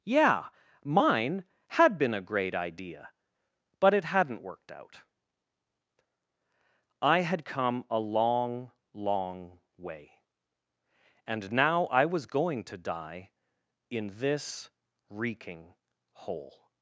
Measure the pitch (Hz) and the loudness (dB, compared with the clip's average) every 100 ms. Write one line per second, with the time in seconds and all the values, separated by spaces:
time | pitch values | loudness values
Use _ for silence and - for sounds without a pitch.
0 | - 277 285 101 - _ _ _ 143 170 | 2 4 6 4 -2 _ _ _ 0 4
1 | 302 120 120 190 - _ _ - 330 175 | 6 4 0 -4 -8 _ _ 6 6 6
2 | 131 107 92 104 95 90 87 85 92 76 | 0 0 -2 -2 0 -2 -6 -8 -14 -14
3 | - _ _ _ _ _ _ _ 190 202 | -18 _ _ _ _ _ _ _ 6 6
4 | 156 190 151 113 95 82 - 71 - - | 2 0 0 -2 -12 -16 -16 -18 -18 -20
5 | _ _ _ _ _ _ _ _ _ _ | _ _ _ _ _ _ _ _ _ _
6 | _ _ _ _ _ _ _ _ _ _ | _ _ _ _ _ _ _ _ _ _
7 | 135 170 170 175 - 139 123 123 - 113 | 2 2 2 -4 -4 -2 0 0 -2 -2
8 | 110 110 117 120 120 123 127 _ _ 107 | 0 0 2 0 -2 -6 -12 _ _ -6
9 | 101 101 92 92 90 90 _ _ 87 78 | -2 -2 -4 -10 -16 -20 _ _ -12 -12
10 | 73 _ _ _ _ _ _ _ _ _ | -16 _ _ _ _ _ _ _ _ _
11 | _ _ - 110 98 120 147 170 175 127 | _ _ -6 -6 -2 2 2 2 2 2
12 | 156 175 117 139 170 131 95 98 92 82 | 2 -2 -2 -2 -2 -4 -8 -10 -8 -8
13 | 78 87 95 _ _ _ _ _ _ 117 | -8 -12 -16 _ _ _ _ _ _ -8
14 | 104 101 135 143 - - - _ _ _ | -8 -4 -2 -2 -6 -14 -18 _ _ _
15 | _ 104 117 104 - 82 82 _ _ _ | _ -6 -6 -6 -14 -16 -20 _ _ _
16 | _ - - 85 67 - _ _ | _ -16 -10 -10 -10 -20 _ _